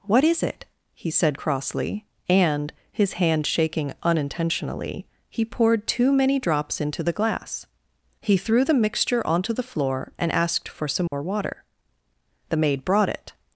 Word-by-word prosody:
"What 220 +7 +4
is 330 +1 +4
it?" - - -4 0.3
he 165 - -5
said 155 -3 +3
crossly, 155 +9 -3 0.2
and, 155 -5 +3 0.2
his 200 -3 +1
hand 160 -4 +1
shaking 155 -3 0
unintentionally, 165 0 -1 0.2
he 225 - -1
poured 225 0 +2
too 255 +3 +3
many 270 0 +4
drops 150 - -1
into 150 0 -2
the 170 - 0
glass. 220 +4 -2 0.6
He 200 -3 +4
threw 225 +7 +3
the 315 - +3
mixture 235 -1 +2
onto 180 +8 +1
the 250 - -2
floor 135 - -3
and 170 -1 -1
asked 170 0 +1
for 150 - -5
some 170 +5 0
more 140 -4 -3
water. 200 +4 -4 0.8
The 160 - 0
maid 145 -4 +1
brought 205 +3 +3
it. - - -7
175 Hz, 160 wpm, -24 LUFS, 155-225 Hz, 0.8 s, What